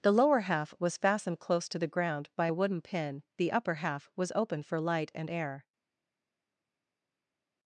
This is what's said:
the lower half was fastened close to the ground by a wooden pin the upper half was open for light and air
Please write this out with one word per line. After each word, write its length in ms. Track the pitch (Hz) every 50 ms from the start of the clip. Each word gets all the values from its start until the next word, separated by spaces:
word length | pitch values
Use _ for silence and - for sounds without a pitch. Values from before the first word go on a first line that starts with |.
| -
the 80 | 202
lower 280 | 202 220 262 302 294 240
half 340 | 190 185 175 151 151 - - _
was 180 | 175 175 -
fastened 400 | - - 196 202 214 - 185 170
close 320 | - - - 180 170 - -
to 80 | -
the 160 | 165 170 156 -
ground 360 | 180 175 170 151 147 143 - _
by 120 | - 170
a 100 | 165 160
wooden 280 | 170 196 196 196 170
pin 420 | - - - 170 156 147 139 143 - _ _
the 140 | - 175 165
upper 240 | - 233 - - 165
half 320 | 151 175 165 143 143 - _ _
was 160 | - 185 175 -
open 260 | 196 220 - 170 151
for 180 | 147 - 170 160
light 300 | 160 170 170 160 156 -
and 160 | - 160 160 160
air 380 | 170 170 160 143 135 139 - _ _ _ _ _ _ _ _ _ _ _ _ _ _ _ _ _ _ _ _ _ _ _ _ _ _ _ _ _ _ _ _ _ _ _ _ _ _ _ _